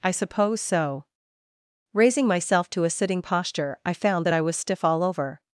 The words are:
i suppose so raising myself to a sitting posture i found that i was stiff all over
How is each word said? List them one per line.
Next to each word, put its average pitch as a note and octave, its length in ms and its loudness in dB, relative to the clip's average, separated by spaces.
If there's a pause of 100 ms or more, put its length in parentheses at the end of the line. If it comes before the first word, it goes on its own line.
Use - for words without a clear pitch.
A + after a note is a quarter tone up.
i F#3 80 0
suppose G#3 500 -2
so D3 440 -2 (880)
raising A#3+ 320 4
myself F3+ 460 2
to F3 120 0
a E3+ 60 2
sitting F#3 320 -2
posture E3+ 680 -4
i F3 80 -2
found F3+ 340 0
that E3+ 100 2
i E3 100 2
was D#3+ 140 0
stiff - 280 -4
all E3 200 2
over C#3+ 380 -4 (160)